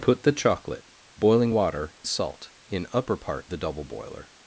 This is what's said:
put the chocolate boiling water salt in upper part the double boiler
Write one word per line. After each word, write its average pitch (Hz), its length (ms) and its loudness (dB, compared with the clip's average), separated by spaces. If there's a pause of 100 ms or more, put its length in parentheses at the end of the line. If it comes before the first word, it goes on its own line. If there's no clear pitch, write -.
put 123 220 2
the 147 80 6
chocolate 95 520 -2 (360)
boiling 113 360 6
water 82 400 0 (120)
salt - 460 -6 (160)
in 90 240 -4
upper 120 240 0
part - 340 -8
the 87 80 -6
double 76 260 -6
boiler - 460 -12 (160)